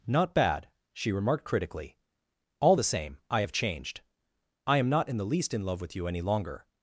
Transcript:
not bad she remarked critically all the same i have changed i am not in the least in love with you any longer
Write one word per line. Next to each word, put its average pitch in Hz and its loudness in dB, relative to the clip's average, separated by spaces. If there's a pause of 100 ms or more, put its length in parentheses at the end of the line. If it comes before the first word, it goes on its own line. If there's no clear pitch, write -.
not 160 2
bad 82 2 (260)
she - -2
remarked 104 0
critically 87 -4 (600)
all 170 6
the 151 4
same 76 -4 (100)
i 110 2
have 101 0
changed 82 -4 (640)
i 143 2
am 127 2
not 147 0
in 123 -4
the 98 -2
least 156 -2
in 107 -4
love 92 -2
with 87 -10
you 87 -4
any 87 -2
longer 90 -4 (140)